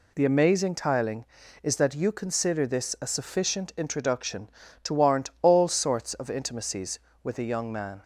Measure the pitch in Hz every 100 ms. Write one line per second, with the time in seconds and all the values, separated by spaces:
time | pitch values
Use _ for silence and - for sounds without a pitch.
0 | _ - 139 139 160 190 185 175 151 131
1 | 110 110 - - - - 147 131 143 143
2 | 190 214 185 - 180 156 131 127 - -
3 | - - - 185 190 196 185 - 156 151
4 | 135 123 - 98 104 - - - - 151
5 | 147 135 135 _ 175 175 175 - 151 117
6 | - - 120 127 131 120 - 101 92 -
7 | _ _ - 120 117 117 117 110 101 98